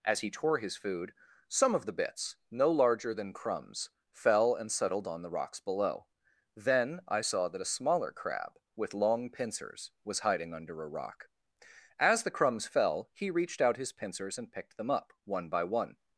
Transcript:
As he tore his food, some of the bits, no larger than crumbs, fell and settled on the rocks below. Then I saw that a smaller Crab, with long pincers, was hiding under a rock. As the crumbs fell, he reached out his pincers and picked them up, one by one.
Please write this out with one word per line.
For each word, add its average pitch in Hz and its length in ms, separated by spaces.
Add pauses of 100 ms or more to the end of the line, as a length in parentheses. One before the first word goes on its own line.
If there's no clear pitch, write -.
As 107 180
he 104 100
tore 156 260
his 107 200
food, 92 360 (340)
some 254 280
of - 100
the 101 80
bits, - 440 (120)
no 135 220
larger 120 420
than 98 200
crumbs, 71 560 (220)
fell 113 440
and 107 160
settled 95 360
on 85 140
the 87 80
rocks 82 300
below. 95 480 (480)
Then 131 520
I 107 140
saw 95 300
that 92 120
a - 140
smaller 139 360
Crab, - 480 (160)
with 107 180
long 113 360
pincers, - 600 (140)
was 101 160
hiding 85 320
under 80 280
a 78 80
rock. 73 400 (680)
As 220 240
the - 80
crumbs 120 340
fell, 95 480
he 202 160
reached 175 320
out 120 160
his 131 160
pincers 98 460
and 113 140
picked - 240
them 113 120
up, - 240 (120)
one 90 240
by 85 160
one. 104 320 (200)